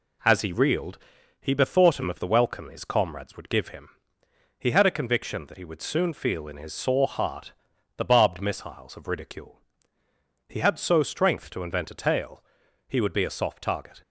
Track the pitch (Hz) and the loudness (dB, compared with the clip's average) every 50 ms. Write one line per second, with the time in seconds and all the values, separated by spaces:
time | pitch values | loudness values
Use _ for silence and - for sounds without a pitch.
0 | _ _ _ _ - 113 110 104 - 98 85 104 135 147 110 78 71 87 95 - | _ _ _ _ 4 4 4 4 4 -4 2 2 2 2 2 -2 -4 -8 -12 -14
1 | - _ _ _ _ _ _ _ _ - 135 131 143 - - 185 185 175 - - | -20 _ _ _ _ _ _ _ _ -2 2 2 0 2 6 6 6 6 6 4
2 | 104 90 87 - 92 90 107 120 123 - - - 76 67 - 76 - - - 113 | -4 -4 -4 -4 0 2 4 4 4 2 -2 -12 -12 -14 -14 -16 -12 -2 0 0
3 | 95 85 73 69 69 - - - 82 - - 110 95 - - 71 71 - _ _ | 0 0 -4 -12 -14 -14 -16 -16 -8 -2 -2 -2 -2 -2 -14 -16 -16 -20 _ _
4 | _ _ _ _ _ _ _ _ _ _ _ _ - 123 120 180 202 190 185 - | _ _ _ _ _ _ _ _ _ _ _ _ -2 2 4 4 4 4 2 0
5 | 135 110 120 117 - - - 90 76 - - - 92 78 80 78 - - - 160 | -2 0 -2 -2 -2 -4 -8 -8 -8 -10 -12 -14 -12 -12 -10 -10 -10 -4 -2 0
6 | 180 175 156 - - 123 92 82 76 76 73 73 76 80 - - - 131 131 135 | -2 -2 -4 -4 -4 -2 -2 -2 -6 -10 -12 -12 -12 -12 -10 -4 -2 0 2 2
7 | 139 - - - 104 82 69 71 - - _ _ _ _ _ _ _ _ _ - | 0 -2 -2 -4 -4 -4 -4 -8 -14 -18 _ _ _ _ _ _ _ _ _ -10
8 | - 90 123 120 110 98 87 90 98 101 98 - - 87 65 64 65 - - 85 | 0 4 6 6 6 6 4 -2 -4 -4 -4 -4 -10 -14 -14 -14 -18 -16 -16 -12
9 | 78 90 90 78 76 _ - 85 73 - - _ _ _ _ _ _ _ _ _ | -6 -6 -6 -6 -6 _ -12 -14 -14 -14 -20 _ _ _ _ _ _ _ _ _
10 | _ _ _ _ _ _ _ _ _ _ - 107 120 196 175 - - - 175 160 | _ _ _ _ _ _ _ _ _ _ -6 0 0 0 0 0 0 2 2 2
11 | 147 - - - 185 190 113 - - - - 98 90 85 87 90 82 - - - | 2 0 -2 0 0 0 0 -2 -8 -12 -8 -8 -6 -2 -2 -4 -4 -4 -10 -4
12 | - 98 90 113 73 - 73 - _ _ _ _ _ _ _ _ _ _ - 131 | -2 0 0 0 -2 -6 -14 -20 _ _ _ _ _ _ _ _ _ _ 0 0
13 | 107 98 85 104 92 78 - - 101 82 - _ - 110 92 76 - - - - | 0 2 0 0 -2 -2 -2 -4 -4 -4 -4 _ -4 -4 -4 -4 -6 -14 -20 -20
14 | _ _ | _ _